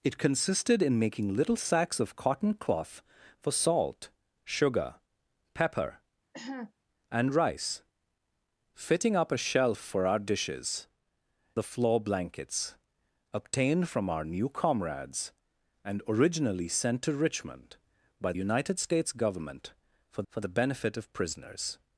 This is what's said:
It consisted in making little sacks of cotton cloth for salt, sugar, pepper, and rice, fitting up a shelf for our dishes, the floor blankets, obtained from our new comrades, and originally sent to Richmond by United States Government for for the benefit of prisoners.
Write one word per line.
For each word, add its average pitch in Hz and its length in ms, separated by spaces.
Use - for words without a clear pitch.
It 147 140
consisted 190 640
in 131 180
making 107 340
little 156 220
sacks - 440
of 117 160
cotton 208 400
cloth - 480
for - 120
salt, 147 580
sugar, 107 520
pepper, - 440
and 123 240
rice, 147 480
fitting 202 400
up 165 160
a 127 60
shelf 127 400
for 95 280
our 101 140
dishes, 98 680
the 110 80
floor 117 340
blankets, 92 800
obtained 139 560
from 101 200
our 78 160
new 90 240
comrades, 78 840
and 101 220
originally 117 600
sent 123 340
to 160 100
Richmond 110 640
by 90 120
United 110 480
States - 340
Government 90 640
for - 200
for - 140
the 101 80
benefit 117 500
of - 160
prisoners. - 640